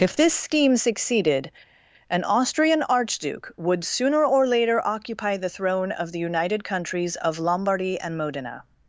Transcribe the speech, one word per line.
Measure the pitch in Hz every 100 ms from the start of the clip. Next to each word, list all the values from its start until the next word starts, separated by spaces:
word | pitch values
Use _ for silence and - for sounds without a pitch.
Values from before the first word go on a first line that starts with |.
If | 185
this | - 320
scheme | - - 302 285
succeeded, | 247 240 208 - 240 160 135 139 - - _ _ _ _
an | 180
Austrian | - 214 254 - 311 311
archduke | - 247 226 - 147 - - -
would | 170 180
sooner | 170 - 262 302
or | 294 269 262
later | 240 233 233
occupy | - 214 220 220 208 196
the | 180
throne | - 190 185 190
of | - 170
the | 170
united | 170 170 180 214
countries | - 185 175 180 175 -
of | 165 160
Lombardy | 165 185 196 190 185 185
and | 170 160
Modena. | 151 139 123 120 - _